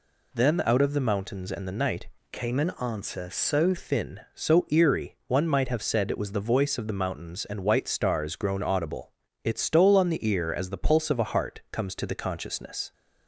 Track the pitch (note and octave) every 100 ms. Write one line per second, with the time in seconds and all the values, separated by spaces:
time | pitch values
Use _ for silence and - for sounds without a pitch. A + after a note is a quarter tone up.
0 | _ _ _ B2 C3 F3 - B2 C#3+ C#3+
1 | B2 G2+ F#2+ G2 F#2 F#2+ F#2 G2+ C3+ F2
2 | - - _ - A#2+ B2+ E3+ - B2 A2
3 | - - F2+ - - D3 F3 F3+ - C3
4 | C#2+ G#2 - - - E3 - D#3 E3 F2+
5 | D2 _ _ C3 E3 C#3+ C3 A#2+ - A2+
6 | G2+ B2+ G2+ G2+ G#2+ C3 C#3+ - G#2+ G2
7 | F#2 D2+ E2 F2 - G#2 F#2+ A#2 - -
8 | G#2 E2 D2+ - G2+ G2 E2 F#2+ D#2+ C2
9 | - _ _ _ A2+ A2+ - D#3+ F#3+ G3
10 | F3+ E3 A2 F#2+ E2 - F#2 G2 - D#3
11 | - A#2+ A2+ F#2 C2 - - - G2 -
12 | G2 F#2+ F#2+ E2+ - - - - - _
13 | _ _